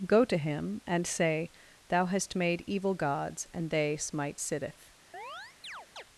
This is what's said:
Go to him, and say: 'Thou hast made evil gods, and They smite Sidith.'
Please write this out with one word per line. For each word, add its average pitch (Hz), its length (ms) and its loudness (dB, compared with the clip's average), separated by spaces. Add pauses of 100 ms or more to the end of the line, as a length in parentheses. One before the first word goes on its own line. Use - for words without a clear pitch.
Go 214 200 8
to 190 120 0
him, 160 500 -2
and 175 180 2
say: 165 440 0 (400)
'Thou 180 160 4
hast 185 300 -2
made 170 300 2
evil 196 280 0
gods, 156 600 -2
and 165 160 -2
They 151 280 2
smite 147 440 -4
Sidith.' - 520 -6 (1300)